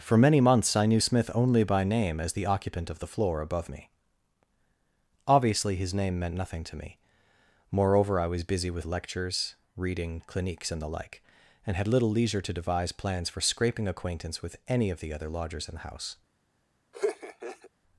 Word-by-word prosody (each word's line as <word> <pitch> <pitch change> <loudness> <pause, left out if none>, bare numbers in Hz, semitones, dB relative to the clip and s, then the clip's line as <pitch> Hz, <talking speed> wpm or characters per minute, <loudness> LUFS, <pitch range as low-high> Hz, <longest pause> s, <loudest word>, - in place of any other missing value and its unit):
"For 115 - +3
many 145 +4 +9
months 125 -5 +6
I 105 0 +4
knew 110 0 +6
Smith 115 +1 +3
only 120 -2 +5
by 95 -1 +2
name 95 -6 0
as 85 +2 -2
the 100 - -4
occupant 95 -3 -2
of 80 -1 -9
the - - -8
floor 80 -2 -1
above 85 +1 -5
me. 70 +2 -14 1.4
Obviously 110 -7 +5
his 95 0 -4
name 95 -3 -1
meant 85 0 -4
nothing 90 -3 -6
to - - -12
me. - - -14 0.7
Moreover 100 0 +4
I 85 - +1
was 85 0 -3
busy 90 0 -2
with 85 -2 -7
lectures, 90 +2 -3 0.2
reading, 85 -2 -5
cliniques 90 -3 -5
and 80 -2 -6
the 75 - -6
like, 85 - -10 0.4
and - - -3
had 100 +1 -1
little 120 -1 +4
leisure 110 -2 +1
to - - -5
devise 90 0 -2
plans 90 -4 -4
for - - -10
scraping 115 -2 +2
acquaintance 85 -2 -6
with 85 - -10
any 120 -6 +1
of 85 - -6
the 80 -1 -9
other 75 +1 -8
lodgers 80 -2 -6
in - - -12
the - - -13
house. - - -9
90 Hz, 180 wpm, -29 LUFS, 85-105 Hz, 1.4 s, many